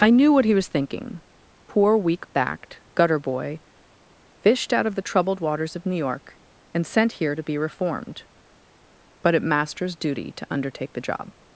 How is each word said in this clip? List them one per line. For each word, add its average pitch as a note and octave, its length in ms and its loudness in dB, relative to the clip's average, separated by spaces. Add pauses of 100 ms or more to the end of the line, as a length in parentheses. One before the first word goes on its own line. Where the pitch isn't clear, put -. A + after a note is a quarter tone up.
I G#3+ 60 6
knew C#4 240 6
what C4+ 120 4
he G#3+ 100 4
was G3 120 0
thinking, - 540 -6 (460)
"Poor G#3 280 2
weak F3 380 -2
backed, - 480 -4 (140)
gutter E3 240 4
boy, C#3+ 420 -6 (760)
fished - 340 2
out A3+ 140 0
of G3+ 80 -4
the G3 80 -4
troubled F#3 360 0
waters D#3 360 -4
of F3 100 -10
New F#3 100 -2
York, C#3 440 -4 (340)
and E3+ 140 -2
sent A3 260 2
here D3 220 -2
to D#3 80 -6
be D3+ 120 -4
reformed" D#3 680 -4 (1000)
but E3+ 140 2
it - 80 0
master's D#3+ 520 -2
duty - 360 -6
to - 180 -14
undertake C#3 440 -6
the B2 80 -6
job. - 320 -8 (220)